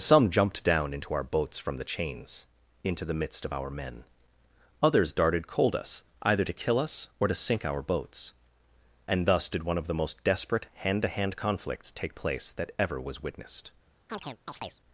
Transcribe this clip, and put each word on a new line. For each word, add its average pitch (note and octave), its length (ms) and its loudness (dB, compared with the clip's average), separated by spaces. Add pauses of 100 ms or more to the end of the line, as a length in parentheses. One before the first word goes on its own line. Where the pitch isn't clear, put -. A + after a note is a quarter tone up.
Some G#2+ 300 8
jumped G2 320 2
down D2+ 320 2
into C#2+ 180 -6
our C#2+ 100 0
boats D2 360 0
from C#2 180 -6
the B1+ 80 -6
chains, - 640 -6 (360)
into F2+ 220 -2
the D#2+ 80 -2
midst D#2+ 320 -4
of C#2 80 -4
our C#2 180 -4
men; C2+ 360 -10 (760)
others B2 300 4
darted E2 380 2
cold C3+ 260 2
us, - 300 -6 (160)
either G2+ 240 2
to - 180 -6
kill A#2+ 160 2
us - 300 -6 (100)
or G2+ 80 4
to F#2 80 2
sink - 300 0
our C#2+ 160 0
boats; - 500 -2 (760)
and F#2 160 2
thus F2+ 240 4
did E2 140 -2
one E2+ 140 0
of E2 100 -4
the E2 120 0
most - 240 -4
desperate - 500 0
hand G2 280 0
to G#2+ 80 0
hand G3 260 -2
conflicts - 560 -4
take - 240 -8
place - 380 -4
that E2+ 260 -6
ever D2+ 220 -2
was C2+ 200 -8
witnessed. - 520 -8 (1200)